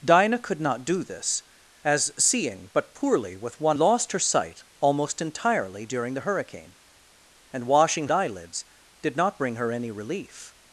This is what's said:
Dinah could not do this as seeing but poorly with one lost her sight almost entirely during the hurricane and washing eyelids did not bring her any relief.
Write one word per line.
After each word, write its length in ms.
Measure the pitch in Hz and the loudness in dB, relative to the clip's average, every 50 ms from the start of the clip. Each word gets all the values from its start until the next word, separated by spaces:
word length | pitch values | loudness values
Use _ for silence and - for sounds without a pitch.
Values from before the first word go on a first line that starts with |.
| 143 | 8
Dinah 360 | 156 170 180 202 220 240 233 | 8 8 8 8 6 2 -2
could 200 | - - 190 151 | -2 -6 -4 -2
not 240 | 156 143 123 117 127 | 0 -2 -2 -2 -2
do 200 | 139 180 185 131 | -2 -2 -2 -2
this 400 | - - - - - - - - _ _ - - _ _ _ - | -6 -8 -6 -4 -4 -4 -4 -6 _ _ -20 -20 _ _ _ 0
as 280 | 151 147 143 - - - | 0 2 2 0 -2 0
seeing 520 | - - - - 247 180 123 98 92 90 - _ | 2 2 2 2 2 0 -2 -4 -8 -14 -2 _
but 200 | 151 - - _ | -2 -2 -2 _
poorly 440 | - - 277 240 151 107 90 92 | -2 2 2 2 2 2 -2 -10
with 240 | 95 110 117 - - | -8 -10 -10 -8 -2
one 180 | 151 156 | 0 0
lost 400 | 151 139 - 202 233 240 - - | 2 4 4 4 4 2 0 -2
her 80 | - 190 | -2 -2
sight 420 | - - - 143 85 85 82 - - - - _ | 0 2 2 2 0 0 -10 -18 -20 -20 -6 _
almost 400 | - 143 143 143 147 143 - - | 2 2 2 2 -2 -4 -4 -6
entirely 640 | 170 160 156 - - 233 226 175 104 95 92 101 113 | -6 -8 -8 -2 0 0 0 0 -2 -4 -8 -12 -8
during 300 | 113 127 123 120 123 131 | -6 -4 -4 -4 -4 -6
the 120 | 135 127 | -6 -4
hurricane 480 | 185 202 165 - - - 82 80 87 92 _ _ _ _ _ _ _ _ _ _ _ _ _ _ _ | -2 -4 -4 -4 -8 -12 -18 -18 -20 -20 _ _ _ _ _ _ _ _ _ _ _ _ _ _ _
and 140 | - 131 120 | -10 -8 0
washing 420 | 123 139 147 160 160 - 165 151 131 | 4 6 6 6 4 2 -4 -2 -2
eyelids 540 | 151 185 196 139 101 90 85 87 - - - _ _ _ _ _ _ _ | 0 0 0 -2 -6 -10 -14 -12 -14 -14 -14 _ _ _ _ _ _ _
did 140 | - 151 123 | -6 -4 -2
not 220 | 147 175 202 - - | 0 0 0 0 -2
bring 180 | 139 123 117 | -4 -4 -4
her 140 | 117 120 113 | -4 -4 -4
any 220 | 117 120 120 117 | -2 -4 -6 -6
relief. 600 | 107 104 104 120 170 202 82 - - - - - _ _ _ _ | -8 -8 -8 -6 -8 -8 -8 -12 -18 -20 -20 -20 _ _ _ _